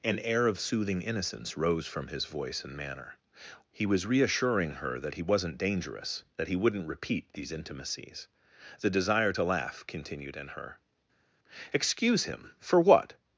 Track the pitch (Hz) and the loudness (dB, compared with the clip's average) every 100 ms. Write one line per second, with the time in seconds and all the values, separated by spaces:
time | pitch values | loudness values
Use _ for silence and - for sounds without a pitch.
0 | 117 101 117 117 120 95 - 117 101 92 | -2 -2 0 2 2 0 -2 -2 0 -2
1 | 110 113 - 55 - 73 85 82 78 73 | -2 -4 -4 -6 -8 0 2 2 -2 -8
2 | 67 69 - 76 65 65 69 69 71 67 | -6 -6 -6 -6 -6 -6 -8 -10 -10 -10
3 | 58 - _ - - - _ - 104 98 | -14 -18 _ -20 -20 -20 _ -4 2 2
4 | 98 131 127 - 127 107 80 71 71 62 | 4 2 4 2 2 2 0 -2 -6 -4
5 | 73 76 85 101 87 69 95 98 67 52 | -6 -4 2 2 2 -2 0 0 -4 -8
6 | - - _ - 80 90 113 104 78 - | -8 -10 _ -6 -2 2 2 0 -6 -8
7 | - 101 - - 69 80 80 71 - - | -4 -4 -4 -12 -8 -8 -8 -10 -8 -10
8 | - - - _ _ - - - 104 95 | -10 -16 -18 _ _ -20 -20 -4 0 2
9 | 92 107 107 92 87 90 60 - - 82 | 2 2 2 2 2 2 -2 -10 -10 -10
10 | 73 71 69 71 69 - 65 - _ _ | -10 -10 -10 -10 -12 -12 -12 -14 _ _
11 | _ _ _ _ _ - - 139 - - | _ _ _ _ _ -18 -4 -2 0 2
12 | 233 220 - 65 - _ - 180 170 165 | 4 4 2 -6 -12 _ 4 8 10 10
13 | - - _ | 8 -16 _